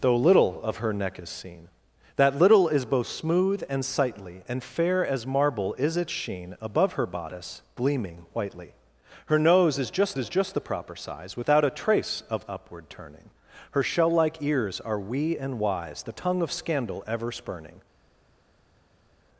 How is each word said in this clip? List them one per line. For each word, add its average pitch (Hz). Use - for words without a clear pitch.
Though 123
little 123
of 110
her 110
neck 98
is 87
seen, 85
That 139
little 185
is 147
both 123
smooth 185
and 135
sightly; 98
And 127
fair 180
as 127
marble 135
is 160
its 175
sheen 90
Above 147
her 127
bodice 87
gleaming 110
whitely. 92
Her 156
nose 165
is 135
just 196
is 123
just -
the 147
proper 87
size, 78
Without 147
a 135
trace -
of 110
upward 87
turning. 73
Her 135
shell 170
like 160
ears 135
are 107
wee 143
and 135
wise, 90
The 117
tongue 180
of -
scandal 117
ever 117
spurning. 85